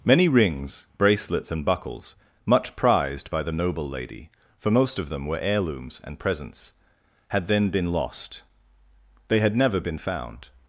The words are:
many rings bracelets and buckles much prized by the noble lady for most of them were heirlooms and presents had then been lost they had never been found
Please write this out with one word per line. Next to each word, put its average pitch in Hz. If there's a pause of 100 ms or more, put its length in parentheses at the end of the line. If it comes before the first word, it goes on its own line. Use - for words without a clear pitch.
many 165
rings 87 (100)
bracelets 101
and 80
buckles 71 (280)
much -
prized 73
by 78
the 80
noble 80
lady 62 (260)
for -
most 127
of 80
them 71
were 78
heirlooms 80
and 73
presents 73 (540)
had 95
then 104
been 87
lost - (840)
they 110
had 107
never 120
been 80
found 62 (220)